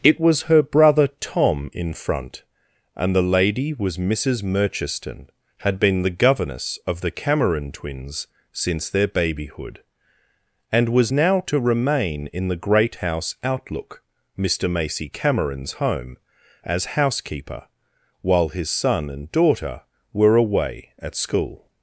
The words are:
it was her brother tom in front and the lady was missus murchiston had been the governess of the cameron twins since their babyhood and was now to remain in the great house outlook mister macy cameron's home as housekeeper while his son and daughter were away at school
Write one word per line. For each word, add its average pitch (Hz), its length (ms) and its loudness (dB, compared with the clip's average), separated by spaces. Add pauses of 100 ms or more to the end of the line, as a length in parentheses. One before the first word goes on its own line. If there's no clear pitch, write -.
it 156 160 4
was 160 240 2
her 156 200 4
brother 151 440 4 (120)
tom 80 540 0
in 85 200 -4
front 69 500 -6 (520)
and 92 200 -2
the 92 60 4
lady 101 500 2
was 98 280 -4
missus 110 420 -2
murchiston 92 840 -4 (320)
had 98 200 -2
been 95 220 4
the 90 160 -2
governess 98 720 0
of 85 140 -4
the 87 100 -4
cameron 92 600 0
twins 69 540 -10 (260)
since - 380 -4
their 101 180 0
babyhood 76 760 -4 (920)
and 117 180 2
was 120 240 4
now 175 300 2
to 151 180 -2
remain 117 680 0
in 92 180 -2
the 90 160 -2
great 107 340 4
house 82 460 -4
outlook 127 580 -6 (360)
mister 95 320 0
macy 80 400 -2
cameron's 73 640 -2
home 67 440 -4 (460)
as - 340 -4
housekeeper - 680 -4 (540)
while 87 280 4
his 82 220 -6
son 85 400 0
and 71 220 -10
daughter 113 480 2 (320)
were 107 240 6
away 90 640 0
at 78 160 -8
school - 520 -4 (140)